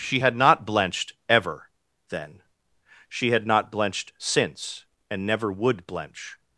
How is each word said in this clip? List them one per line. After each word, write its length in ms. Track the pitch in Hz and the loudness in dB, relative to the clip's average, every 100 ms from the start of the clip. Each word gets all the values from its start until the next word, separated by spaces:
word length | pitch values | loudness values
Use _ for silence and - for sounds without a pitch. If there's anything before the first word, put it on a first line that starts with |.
She 200 | - 131 | -2 2
had 180 | 131 120 | 2 4
not 280 | 139 160 | 4 4
blenched 480 | 107 107 92 - - _ - | 2 0 0 -2 -10 _ 4
ever 360 | 113 92 76 - _ _ _ _ | 4 4 -10 -14 _ _ _ _
then. 320 | 85 76 - _ _ _ _ _ - _ | -8 -8 -16 _ _ _ _ _ -20 _
She 240 | - 120 | -4 0
had 140 | 117 110 | 0 2
not 240 | 110 104 | 2 2
blenched 420 | 104 104 - - _ | -2 -2 -2 -12 _
since. 680 | - 147 98 - - - _ _ _ | -2 0 0 -4 -14 -14 _ _ _
And 160 | 101 101 | -6 -2
never 240 | 110 110 | -2 -2
would 360 | 95 120 104 - | 0 0 0 -6
blench. 520 | 87 73 - - - _ | -10 -10 -16 -18 -20 _